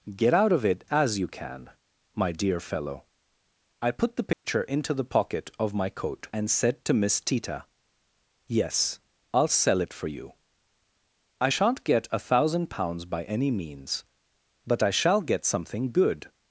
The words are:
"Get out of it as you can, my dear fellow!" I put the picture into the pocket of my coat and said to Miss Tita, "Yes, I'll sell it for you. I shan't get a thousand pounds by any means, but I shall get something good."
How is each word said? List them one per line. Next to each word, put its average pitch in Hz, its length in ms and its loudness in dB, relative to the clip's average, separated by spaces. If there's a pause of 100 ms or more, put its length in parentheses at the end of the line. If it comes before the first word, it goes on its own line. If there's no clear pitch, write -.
(140)
"Get 117 180 4
out 202 180 6
of 135 140 2
it 92 240 2
as 135 300 2
you 92 80 0
can, 131 420 -12 (460)
my 95 160 2
dear 87 280 0
fellow!" 73 460 -6 (800)
I 120 80 2
put - 240 -2
the 226 80 -2
picture - 400 -2
into 143 320 -2
the 131 100 -2
pocket - 540 0
of 104 160 0
my 95 160 0
coat - 420 -6
and 104 160 -2
said - 360 0
to - 80 2
Miss 104 280 2
Tita, - 460 -4 (800)
"Yes, - 520 0 (320)
I'll 139 160 2
sell 98 320 2
it 87 140 -2
for - 140 -8
you. 67 260 -10 (1040)
I 131 120 2
shan't 220 340 0
get 123 300 2
a 110 80 -2
thousand 156 500 0
pounds 87 360 -4
by 85 180 -6
any 127 280 -2
means, 76 540 -6 (640)
but 120 160 2
I 101 80 4
shall 185 320 2
get 104 240 -2
something 113 460 -4
good." 117 380 0 (200)